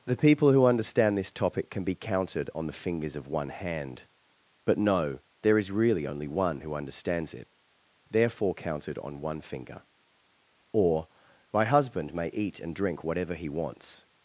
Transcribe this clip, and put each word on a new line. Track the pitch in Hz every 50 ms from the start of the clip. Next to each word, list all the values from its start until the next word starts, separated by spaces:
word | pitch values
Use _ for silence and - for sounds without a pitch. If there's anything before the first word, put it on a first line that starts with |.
| _
"The | - 123
people | - - 151 151 147 151 143
who | 135 135 127
understand | 123 123 117 110 - - 123 113 107 104
this | 98 92 -
topic | _ - 104 90 - 98 - _
can | - 104 90
be | 95 92
counted | _ - 113 101 95 95 - - 82 71 - -
on | 78 82
the | 76 73 -
fingers | - 92 85 80 76 76 65
of | 73 65 69
one | 73 78 71 69
hand, | - - 98 87 82 80 71 67 62 55 - _ _ _ _ _ _ _ _ _ _ _ _
but | - - 80
no, | 104 104 98 90 80 73 67 65 _ _ _ _
there | - 107 110 107
is | 98 92
really | 98 104 113 117 107 85 71
only | 69 71 71 73 71
one | 73 92 95 87 78 69
who | 71 78 76
understands | 73 73 67 - - - 95 87 85 82 76 -
it; | 60 60 _ _ _ _ _ _ _ _ _ _ _ _ _
therefore, | - 110 117 117 - - 107 95 85
counted | - - 85 78 76 - 78 71 -
on | - 69 73 71
one | 71 78 78 78
finger." | 73 - - 67 62 - - - _ _ _ _ _ _ _ _ _ _ _ _ _ _ _ _ _ _ -
Or, | 110 95 85 80 78 80 _ _ _ _ _ _ _ _ _
"My | - 104 110
husband | 110 139 147 139 123 - 92 76 73
may | 73 87 85 82 -
eat | - 107 92 - -
and | - 85 80
drink | 82 98 95 80 - -
whatever | 80 82 87 90 80 87
he | 80 85 76
wants. | 71 82 82 71 57 - - - - - - _ _ _